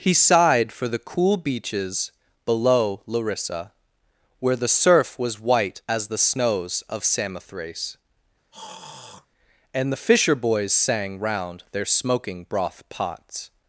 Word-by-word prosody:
He 185 Hz, -2 st, +2 dB
sighed 170 Hz, -8 st, +6 dB
for 125 Hz, -, -5 dB
the 120 Hz, 0 st, -3 dB
cool 185 Hz, -, 0 dB
beaches 110 Hz, -, -4 dB, 0.3 s
below 115 Hz, -3 st, +1 dB
Larissa, 110 Hz, -6 st, -5 dB, 0.7 s
where 130 Hz, 0 st, +1 dB
the 120 Hz, -1 st, -3 dB
surf 175 Hz, +4 st, +5 dB
was 120 Hz, -3 st, -4 dB
white 115 Hz, -4 st, 0 dB
as 115 Hz, -2 st, -2 dB
the 110 Hz, 0 st, -7 dB
snows 115 Hz, -10 st, +1 dB
of -, -, -6 dB
Samothrace, 80 Hz, 0 st, -3 dB, 1.8 s
and 135 Hz, +1 st, -1 dB
the 135 Hz, -, -6 dB
fisher 225 Hz, -9 st, +5 dB
boys 110 Hz, -6 st, -1 dB
sang 100 Hz, -7 st, +2 dB
round 95 Hz, -5 st, -5 dB
their 100 Hz, 0 st, -4 dB
smoking 120 Hz, -9 st, -1 dB
broth -, -, -5 dB
pots. -, -, -8 dB
115 Hz, 125 wpm, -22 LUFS, 100-130 Hz, 1.8 s, sighed